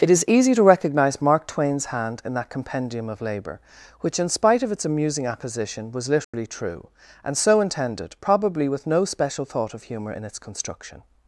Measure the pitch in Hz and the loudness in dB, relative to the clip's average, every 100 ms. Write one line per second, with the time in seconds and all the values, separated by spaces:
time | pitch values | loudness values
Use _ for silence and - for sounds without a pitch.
0 | 160 175 - 240 262 240 196 180 160 143 | 4 4 6 4 4 6 8 8 4 2
1 | 139 135 143 156 - - 143 143 - 123 | 2 2 2 2 0 -2 0 -2 -4 -6
2 | 113 117 - 127 123 135 131 135 127 117 | -6 -6 -6 -6 -6 -10 -6 -6 -4 -6
3 | 113 107 113 104 87 76 _ - - _ | -8 -6 -6 -6 -8 -14 _ -20 -20 _
4 | 170 - 175 - 220 240 240 208 160 151 | -4 -2 -2 2 4 4 0 -4 -2 0
5 | 151 147 123 113 127 113 107 - 110 123 | 0 -2 -4 -6 -8 -6 -6 -6 -8 -8
6 | 123 147 - 117 113 - 104 82 - _ | 0 0 0 -8 -8 -6 -8 -8 -16 _
7 | - - - 143 214 214 196 - 123 107 | -20 -12 -6 0 4 4 2 -2 -4 -4
8 | 82 - - 202 208 160 139 139 160 165 | -10 -6 0 2 2 0 -2 -2 0 0
9 | 190 - 143 - 135 131 110 113 - 113 | 0 -2 -2 -2 -6 -4 -4 -6 -10 -8
10 | 107 104 107 - - 101 - - - - | -8 -8 -12 -14 -14 -10 -10 -10 -16 -20
11 | _ _ | _ _